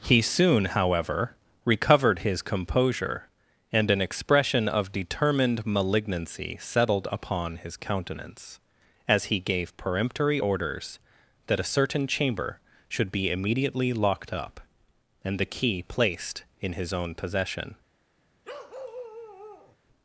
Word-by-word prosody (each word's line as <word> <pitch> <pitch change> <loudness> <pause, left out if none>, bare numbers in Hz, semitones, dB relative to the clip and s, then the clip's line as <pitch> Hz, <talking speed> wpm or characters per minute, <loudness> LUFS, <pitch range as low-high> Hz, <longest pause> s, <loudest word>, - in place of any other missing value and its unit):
He 120 -3 +7
soon, 120 - +5
however, 90 -4 0 0.3
recovered 125 +4 +5
his 95 -5 -1
composure, 105 +7 -1 0.4
and 110 -1 +4
an 100 -1 +4
expression 130 +4 +3
of 105 -2 0
determined 120 - +1
malignancy 100 -4 -2
settled 110 -5 +1
upon 85 -5 -4
his 85 0 -11
countenance, 95 -4 -7 0.5
as - - +4
he 105 - +1
gave 90 -2 -2
peremptory 125 +10 0
orders 100 -6 -3 0.5
that - - +2
a - - -2
certain 140 0 +1
chamber 130 -7 -1 0.3
should 95 - -2
be 95 -2 0
immediately 125 +7 0
locked 105 -4 0
up, - - -7 0.6
and 95 0 -3
the 100 - +1
key 100 -9 -1
placed - - -1 0.2
in 90 -2 -4
his 90 +1 -5
own 85 -2 -3
possession. 95 +2 -4
100 Hz, 115 wpm, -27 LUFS, 95-125 Hz, 0.6 s, He